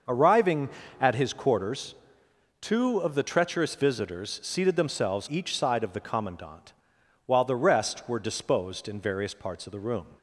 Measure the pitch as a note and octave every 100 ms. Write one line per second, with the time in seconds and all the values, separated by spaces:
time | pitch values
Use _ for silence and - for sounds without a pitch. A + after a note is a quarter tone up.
0 | - B2 D#3+ A3+ F#3 D3+ C#3 - - -
1 | C3 A#2 B2+ - C#3 G#2+ F#2+ C3 - -
2 | _ _ _ _ _ _ - A3+ B3+ G#3+
3 | E3+ C#3+ C3+ E3+ E3+ F3 D3+ - C#3 A2+
4 | G2 F2 G#2 - - - F#3 F3 D3+ -
5 | G#2+ G2+ - D#3 F#3 - C#3 A#2+ G#2+ G2
6 | - A2+ G#2 F2 E2 D#2+ - _ _ _
7 | _ _ - B2+ B2+ B2 F3 B2 G#2+ -
8 | - A#2 G#2 - - B2 F#2 F#2 - G#2
9 | G2+ G2 G2+ - G2 F2 - G2+ G#2+ A2+
10 | D#2 -